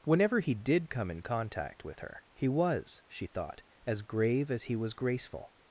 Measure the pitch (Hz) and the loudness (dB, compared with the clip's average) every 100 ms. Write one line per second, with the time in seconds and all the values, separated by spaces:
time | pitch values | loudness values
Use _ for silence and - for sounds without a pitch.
0 | - 170 208 240 151 113 117 170 160 123 | 6 6 6 4 2 0 4 2 2 -4
1 | 95 82 - 117 110 - 71 - 78 - | -2 -4 -2 -2 -2 -4 -6 -8 -12 -10
2 | - - - - 135 143 175 120 - - | -12 -12 -18 -2 2 4 2 0 -4 -16
3 | _ - 95 92 73 - - - - 107 | _ -10 -6 -4 -6 -8 -18 -10 -4 -4
4 | 107 110 113 127 147 120 - 113 113 - | -2 2 4 2 0 -4 -2 -2 -2 -2
5 | 127 123 - - - _ _ | -2 -2 -4 -8 -12 _ _